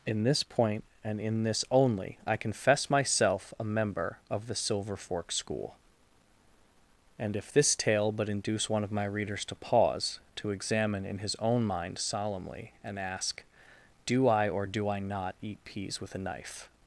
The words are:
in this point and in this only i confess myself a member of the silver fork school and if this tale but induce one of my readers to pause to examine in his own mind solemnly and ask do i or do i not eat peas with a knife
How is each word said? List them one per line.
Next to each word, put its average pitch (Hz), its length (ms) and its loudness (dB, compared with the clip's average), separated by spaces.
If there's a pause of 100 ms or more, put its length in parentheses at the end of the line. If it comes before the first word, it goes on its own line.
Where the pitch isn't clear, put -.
in 107 180 0
this 135 200 4
point 110 400 2 (200)
and 107 160 -4
in 110 260 0
this 110 260 0
only 123 560 4
i 90 100 2
confess - 540 2
myself 117 720 2
a 113 40 -4
member 104 540 -2 (120)
of 110 160 -4
the 117 100 -6
silver 101 400 -2
fork 87 340 -6
school - 460 -6 (1400)
and 104 180 -4
if - 160 -8
this - 240 4
tale 107 360 4
but 107 180 -2
induce 104 400 -2
one 107 160 2
of 101 80 -4
my 104 120 -2
readers 101 420 -4
to - 100 -10
pause - 640 2 (160)
to - 140 -4
examine 104 540 0
in 98 140 -6
his 95 220 -4
own 117 240 4
mind 92 340 -2
solemnly 101 760 -6 (120)
and 101 140 -8
ask 92 440 -6 (640)
do 127 220 4
i 107 200 6
or 98 180 0
do 101 220 0
i 101 120 0
not 98 420 -4
eat 104 220 -10
peas - 360 -8
with - 140 -10
a - 40 -6
knife 92 500 -8 (200)